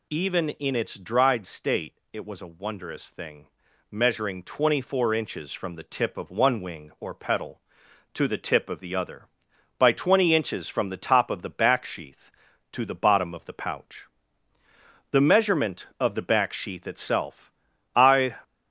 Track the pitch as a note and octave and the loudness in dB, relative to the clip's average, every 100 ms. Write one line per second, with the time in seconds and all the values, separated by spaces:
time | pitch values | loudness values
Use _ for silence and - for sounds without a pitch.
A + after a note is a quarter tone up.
0 | _ D3+ F#3 F3 D#3 - C#3 B2+ A2 G#2 | _ -4 0 0 0 -2 -2 -2 -2 -8
1 | F#2 A#2+ C3 A#2+ F#2+ - - A2+ D#2+ _ | 0 4 4 2 -4 -6 -2 -2 -4 _
2 | _ A2 G2 F#2+ F2 E2 G#2 G#2 F2 D#2 | _ -12 -10 -10 -12 -8 -8 -8 -10 -10
3 | - - D#2+ D2 D2 _ _ _ _ G#2+ | -12 -12 -12 -12 -20 _ _ _ _ 0
4 | A#2+ A2+ G#2 F#2 - - D3+ D3 B2 C3+ | 2 2 -4 -6 -10 0 2 2 -2 0
5 | A#2+ A2 A2 - D2 - F#2 E2 - - | 0 0 -2 -8 -10 -8 -8 -10 -12 -4
6 | A#2 - E2+ F#2+ C3+ A#2 F2+ E2 D2+ _ | -4 -4 -6 2 2 2 -6 -10 -16 _
7 | G2+ - - G#2 D2+ C#2+ _ _ _ _ | -12 -10 -2 -2 -2 -12 _ _ _ _
8 | _ - C#3 G#2 - A#2+ - F2 F2+ F#2 | _ -2 -2 -2 2 2 2 -8 -4 -4
9 | F2 C#2+ - _ _ _ _ _ B2+ A#2+ | -4 -10 -20 _ _ _ _ _ 4 4
10 | F3 F#3+ F3 D#3+ D3+ G2+ E2+ - G2 F#2 | 2 4 6 2 0 -6 -4 -2 -2 -4
11 | - B2+ - G2 F2 - A2+ B2+ - - | 2 4 4 -4 -6 0 2 2 -2 -12
12 | C#2 - - _ _ _ _ - G#2 F#2 | -14 -18 -20 _ _ _ _ -8 -6 2
13 | G#2+ G2+ F2 E2+ - - - D2 _ - | 4 4 2 -6 -12 -8 -6 -8 _ -20
14 | - _ _ _ _ _ _ _ - _ | -20 _ _ _ _ _ _ _ -20 _
15 | _ C#3 C#3+ G#3 G#3+ E3+ A2 F2+ - _ | _ 4 6 6 4 0 0 -4 -16 _
16 | B2 G#2+ F2+ A2 G2 - - F2+ F#2+ F2+ | -2 -2 2 2 2 -4 -8 -8 -10 -8
17 | - A2 C#2+ - - _ _ _ _ - | -2 -2 -2 -10 -20 _ _ _ _ 4
18 | C3 C3+ C3 - _ _ _ | 6 6 0 -6 _ _ _